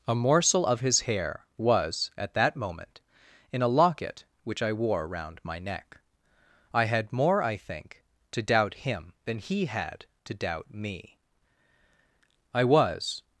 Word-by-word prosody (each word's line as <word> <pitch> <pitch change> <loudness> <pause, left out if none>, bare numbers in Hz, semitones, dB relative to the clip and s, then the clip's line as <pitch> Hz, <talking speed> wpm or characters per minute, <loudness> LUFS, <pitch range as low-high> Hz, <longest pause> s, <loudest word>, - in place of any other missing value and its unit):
A 115 - +1
morsel 155 +9 +5
of 125 -1 +2
his 130 -1 +5
hair 100 -8 -4
was, - - +2
at - - -7
that - - +3
moment, - - -9 0.5
in 130 - -3
a 120 - +4
locket 150 - +2 0.2
which 110 +1 -5
I 110 -1 0
wore 110 -7 -1
round 80 -2 -9
my 85 0 -8
neck. 95 +1 -10 0.7
I 115 -1 +4
had 110 -1 -1
more 160 +11 +3
I 115 -2 -1
think, 95 - -13 0.3
to - - -3
doubt 110 -4 +2
him 90 - -5
than 115 0 -4
he 190 - -3
had - - -6 0.2
to - - -8
doubt - - -6
me. 105 -4 -10 1.3
I 125 0 +2
was 150 +5 +3
115 Hz, 150 wpm, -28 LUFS, 100-130 Hz, 1.3 s, morsel